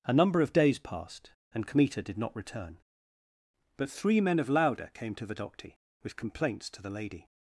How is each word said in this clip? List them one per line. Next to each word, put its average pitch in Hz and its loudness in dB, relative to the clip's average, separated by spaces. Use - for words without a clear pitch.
A 123 0
number 175 4
of 147 0
days 147 6
passed, - -12
and 113 -4
Kmita 135 4
did 95 -8
not 110 -4
return; 92 -10
but 135 -2
three 220 2
men 180 4
of 127 -2
Lauda 139 2
came 110 -6
to 110 -8
Vodokty 101 -10
with - -10
complaints - -6
to - -16
the 98 -8
lady. 101 -10